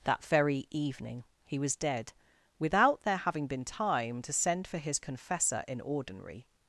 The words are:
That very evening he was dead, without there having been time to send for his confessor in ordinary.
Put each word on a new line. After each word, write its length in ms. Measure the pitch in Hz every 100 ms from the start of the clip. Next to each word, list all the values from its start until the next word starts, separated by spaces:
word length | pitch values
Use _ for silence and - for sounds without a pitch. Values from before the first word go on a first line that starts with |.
That 220 | - 123
very 400 | - 156 147 139 -
evening 540 | 156 147 127 117 120 - _ _
he 140 | 139
was 160 | 139 -
dead, 380 | 156 123 113 - _ _ _ _
without 460 | 156 190 254 285
there 140 | 214 190
having 300 | 180 160 139
been 180 | 135 127
time 560 | - 214 139 117 120
to 120 | 123
send 320 | - 180 175 190
for 120 | 170
his 220 | 147 143
confessor 640 | - 127 - 175 - 113 -
in 140 | 123
ordinary. 640 | - 143 127 95 92 95 - _